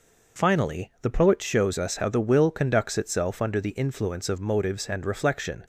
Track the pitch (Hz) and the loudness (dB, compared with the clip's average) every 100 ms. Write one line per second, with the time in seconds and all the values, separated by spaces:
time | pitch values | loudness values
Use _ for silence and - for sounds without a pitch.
0 | _ _ _ - 170 185 90 80 101 _ | _ _ _ 0 2 4 0 -4 -10 _
1 | 123 - 175 - - 117 98 90 90 - | -4 4 4 4 0 2 2 0 -4 -2
2 | 104 117 110 135 160 - 139 120 - - | -2 0 4 4 4 2 2 2 0 -4
3 | - - 117 - 110 104 101 - 135 - | -2 -2 -2 -2 -2 -2 -4 -4 -4 -2
4 | 101 87 - 92 104 107 92 98 - 98 | -4 -4 -4 -4 0 0 0 -4 -6 -6
5 | 90 101 143 135 - - | -4 -2 -2 -2 -8 -10